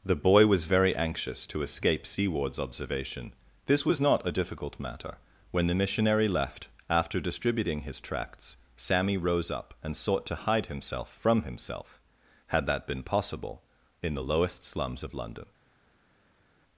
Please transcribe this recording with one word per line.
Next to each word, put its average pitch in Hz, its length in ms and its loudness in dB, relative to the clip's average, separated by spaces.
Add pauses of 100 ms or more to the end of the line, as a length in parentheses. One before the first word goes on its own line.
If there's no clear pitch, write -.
The 92 120 2
boy 98 320 8
was 92 180 4
very 95 300 4
anxious 80 520 -4
to 78 140 -6
escape 78 460 0
Seaward's 71 520 -2
observation. 67 760 -6 (340)
This 143 180 2
was 156 160 2
not 139 260 2
a 90 40 0
difficult 85 500 -4
matter. - 380 -10 (340)
When 87 160 2
the 87 80 2
missionary 107 540 2
left, 76 400 -2 (200)
after 85 300 2
distributing 90 640 -2
his 67 180 -8
tracts, - 560 -8 (220)
Sammy 95 400 2
rose 87 340 2
up 62 220 -8 (100)
and 78 140 -2
sought - 300 2
to 82 80 -4
hide 110 320 -2
himself 67 420 -4
from 113 340 2
himself, - 560 -4 (480)
had 78 180 2
that 71 220 -2
been 67 160 -4
possible 58 600 -4 (380)
in 80 120 -2
the 69 100 -4
lowest 78 400 2
slums 65 400 -2
of 71 100 -8
London. 57 340 -10 (1300)